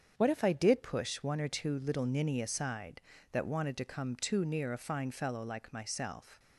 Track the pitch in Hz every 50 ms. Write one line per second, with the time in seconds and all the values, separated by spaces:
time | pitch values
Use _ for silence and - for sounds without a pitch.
0 | _ - - _ 214 269 311 - - 196 165 135 170 202 254 254 - - - 117
1 | - - - - - 139 147 151 147 143 - - - 151 143 139 131 143 143 143
2 | 127 123 131 143 156 156 139 123 113 107 - - 147 135 117 107 98 85 - -
3 | _ - - - - _ - 123 - 104 147 160 156 143 127 - 127 - - 147
4 | 135 127 123 - - - 214 202 175 156 156 156 143 123 120 123 - - 156 139
5 | 135 131 123 - 147 135 123 113 113 113 113 110 - - - 113 107 - - -
6 | 131 101 69 58 - - - - _ _ -